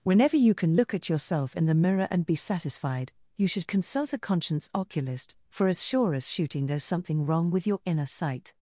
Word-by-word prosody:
Whenever 230 +12 +5
you 235 -8 +6
can 170 -2 +2
look 240 -4 +2
at 180 - -3
yourself 150 -3 -1
in 165 - +2
the 160 0 +3
mirror 190 +4 +3
and 180 -3 0
be 165 -1 0
satisfied, 140 - -3 0.2
you 200 -3 +1
should 180 -2 -1
consult 275 - 0
a 280 - -3
conscience 160 -5 -2
oculist, 150 -9 -5
for 195 - 0
as 185 -2 +2
sure 245 - +2
as 130 0 -1
shooting 145 -4 -2
there's 145 0 0
something 165 -4 -1
wrong 165 +2 +1
with 185 +2 -1
your 200 -2 0
inner 155 -6 -1
sight. 135 -3 -4
170 Hz, 205 wpm, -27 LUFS, 150-195 Hz, 0.2 s, you